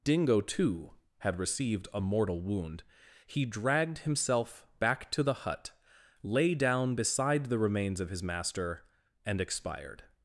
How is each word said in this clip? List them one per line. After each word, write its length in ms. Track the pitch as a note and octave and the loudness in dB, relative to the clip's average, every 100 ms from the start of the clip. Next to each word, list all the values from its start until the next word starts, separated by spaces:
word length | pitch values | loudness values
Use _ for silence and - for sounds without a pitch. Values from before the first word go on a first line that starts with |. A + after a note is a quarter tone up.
Dingo, 380 | - D#3+ D3+ G#2+ | 4 4 6 4
too, 520 | G2+ - E3 E2 D2 - _ _ | 4 2 2 2 -6 -18 _ _
had 180 | G#2 F2+ | -2 0
received 500 | F#2 - B2+ G#2 F2+ | -2 -2 -2 -2 -4
a 80 | G#2 | -4
mortal 400 | G2 G#2 G2+ E2+ | 0 2 0 -2
wound; 440 | F2+ G2+ D#2+ D#2+ - - - - - | -2 -2 -4 -10 -14 -20 -20 -20 -6
he 200 | C#3+ B2+ | -2 -2
dragged 600 | G#2 B2 D3 D#3+ D#3 D#3 | -2 0 2 0 -2 -2
himself 640 | D3 - A#2+ A#2 - - _ | -2 2 0 0 -10 -20 _
back 320 | A2+ B2+ - | 0 0 -4
to 140 | - | 0
the 180 | C#3+ B2 | 0 0
hut, 300 | - - - _ _ - - _ | -4 -6 -10 _ _ -20 -20 _
lay 320 | G2 A#2 E3+ | -2 2 2
down 420 | D#3+ C3 B2+ C3 | 2 2 2 2
beside 520 | A#2+ A2 - C3+ D3 C3 | 0 0 0 2 0 2
the 120 | A#2+ | 2
remains 400 | G#2+ G#2 G2 F#2+ | 4 2 0 0
of 120 | F2 | -4
his 120 | F#2 | -4
master, 600 | F2+ F2 F2 - F2 F2 - _ _ _ | -4 -4 -4 -4 -4 -4 -12 _ _ _
and 160 | G2+ G2 | -4 -2
expired. 640 | F#2 - F2 D2+ C#2+ - - _ | -2 -4 -6 -8 -12 -16 -20 _